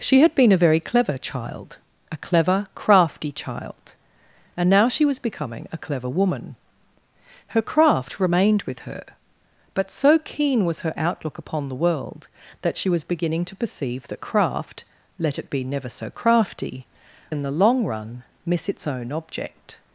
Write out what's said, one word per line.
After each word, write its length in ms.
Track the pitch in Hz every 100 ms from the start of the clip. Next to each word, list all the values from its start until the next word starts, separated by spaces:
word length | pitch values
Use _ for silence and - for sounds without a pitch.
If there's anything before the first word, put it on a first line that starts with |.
She 200 | - 262
had 120 | 320
been 180 | - 240
a 60 | 185
very 220 | 170 160
clever 360 | - 240 240 135
child, 580 | - 131 117 - 101 - _ _ _
a 60 | 156
clever, 500 | - 175 165 190 208
crafty 580 | - - 196 165 - 147
child; 640 | - - 120 - - - _ _ _ _ _ _ -
and 100 | 175
now 200 | 196 240
she 180 | -
was 140 | 294 269
becoming 480 | 226 - 123 117 -
a 60 | 160
clever 320 | - 135 127
woman. 460 | 151 196 127 - 131 _ _ _ _ _ _ _ - _
Her 120 | 226
craft 580 | 226 294 320 156 - -
remained 440 | 185 180 208 208
with 160 | - 127 131
her; 140 | - - _ _ _ _ _ _
but 160 | - 190
so 260 | - 277 311
keen 480 | - - 294 254
was 140 | 175 160
her 160 | 160 -
outlook 400 | 156 - 156 -
upon 320 | - 156 139
the 80 | 131
world, 520 | 170 156 120 - - _ - -
that 140 | 170 -
she 120 | 190
was 140 | 170
beginning 420 | - 175 165 165
to 100 | 175
perceive 520 | - 226 - 127 123 -
that 140 | -
craft, 640 | - 208 160 135 151 - - _ _ -
let 180 | 160 139
it 140 | -
be 120 | 139
never 240 | 131 139 135
so 220 | - 110
crafty, 800 | - 233 233 208 - 143 131 - _ _ _ _
in 140 | 151
the 100 | 139
long 320 | 147 208 254
run 400 | 175 110 110 123 - _
miss 240 | - 175 -
its 200 | - 151
own 240 | 127 120
object. 680 | 151 156 - - _ - - _